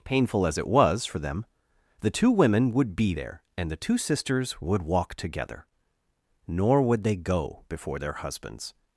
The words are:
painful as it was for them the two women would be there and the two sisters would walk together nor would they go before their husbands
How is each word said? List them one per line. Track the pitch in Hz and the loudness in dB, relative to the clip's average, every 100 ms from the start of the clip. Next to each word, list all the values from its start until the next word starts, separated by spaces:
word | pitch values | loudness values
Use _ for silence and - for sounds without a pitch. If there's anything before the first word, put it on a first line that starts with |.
painful | - 135 123 104 | 0 0 2 2
as | 87 78 | 2 0
it | 76 | 2
was | 120 98 90 | 4 6 4
for | - 82 | -4 -6
them | 73 78 - _ _ _ _ _ | -4 -6 -8 _ _ _ _ _
the | 107 | -2
two | - 233 | 2 2
women | 214 139 104 127 | 6 6 6 4
would | 117 127 | 2 0
be | 85 107 | 0 0
there | 80 60 - _ - | 0 -6 -14 _ -6
and | 82 | -6
the | 80 | -4
two | - 240 | -2 -2
sisters | - 151 - 131 127 - | 0 -2 0 -2 -2 -6
would | 78 104 | -2 -2
walk | 78 90 - | 2 0 0
together | - 87 73 64 57 - _ _ _ _ _ _ _ - | -8 -8 -6 -8 -10 -18 _ _ _ _ _ _ _ -6
nor | 85 104 139 | 0 4 4
would | 123 117 | 4 2
they | 110 98 | 0 -2
go | 82 90 73 - _ | -2 -2 -2 -10 _
before | 80 - 69 | -10 -8 -6
their | 71 | -6
husbands | - 73 - 50 53 - _ _ | -8 -10 -10 -14 -14 -16 _ _